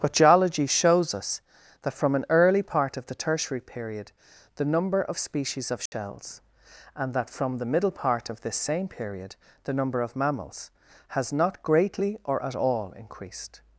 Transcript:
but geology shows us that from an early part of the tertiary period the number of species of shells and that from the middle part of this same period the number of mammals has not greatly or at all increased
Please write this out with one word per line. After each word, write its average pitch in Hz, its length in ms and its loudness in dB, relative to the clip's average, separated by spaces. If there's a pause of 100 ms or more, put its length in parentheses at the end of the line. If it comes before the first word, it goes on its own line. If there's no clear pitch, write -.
but 147 120 0
geology 160 520 6
shows 170 480 4
us - 280 -8 (400)
that 139 120 -4
from 139 200 2
an 139 140 0
early 180 340 6
part 143 360 0
of 123 80 -10
the - 100 -10
tertiary 156 460 -2
period 110 500 -8 (440)
the 143 100 0
number 180 360 2
of - 160 -4
species - 540 -6
of 120 100 -4
shells - 600 -10 (520)
and 131 200 -4
that 127 160 -2
from 127 280 -4
the 120 140 -2
middle 180 200 2
part 123 360 -2
of 110 140 -10
this - 160 -4
same 180 320 -4
period 98 460 -8 (280)
the 143 80 -4
number 131 300 0
of 117 140 -4
mammals 131 560 -4 (380)
has 135 220 -4
not 160 300 0
greatly 190 640 2
or 139 180 -2
at 131 120 -6
all 113 420 0
increased - 640 -14 (160)